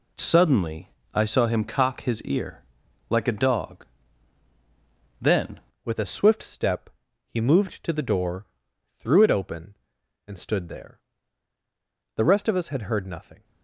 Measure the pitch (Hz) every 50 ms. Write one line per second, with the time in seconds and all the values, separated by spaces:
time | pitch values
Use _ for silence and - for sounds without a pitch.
0 | _ _ _ - - - - 170 180 160 139 104 87 80 78 80 98 _ _ _
1 | _ _ _ 104 110 107 - 135 120 113 117 110 107 - - - 131 131 127 -
2 | - 131 117 107 - - 139 131 87 78 - - _ _ _ _ _ _ _ _
3 | _ _ 113 117 110 123 110 101 131 131 123 98 80 - 87 - - _ _ _
4 | _ _ _ _ _ _ _ _ _ _ _ _ _ _ _ _ _ _ _ _
5 | _ _ _ _ - 139 175 143 85 - - - _ _ _ _ _ 117 113 -
6 | 104 - - - - 208 220 - - - - - - 98 92 - _ - _ _
7 | _ _ _ _ _ _ _ 117 113 123 156 196 202 190 - - - - 156 151
8 | 135 110 104 92 92 87 87 95 104 _ _ _ _ _ _ _ _ _ _ _
9 | _ 113 139 190 220 175 120 101 92 - 85 82 80 - 101 _ _ _ _ _
10 | _ _ _ _ _ - 101 - - - 110 98 87 82 80 60 - - - _
11 | _ _ _ _ _ _ _ _ _ _ _ _ _ _ _ _ _ _ _ _
12 | _ _ _ - 110 139 190 208 - - 190 180 165 - 147 127 107 92 110 104
13 | 95 92 87 80 - _ 80 78 _ _ _ _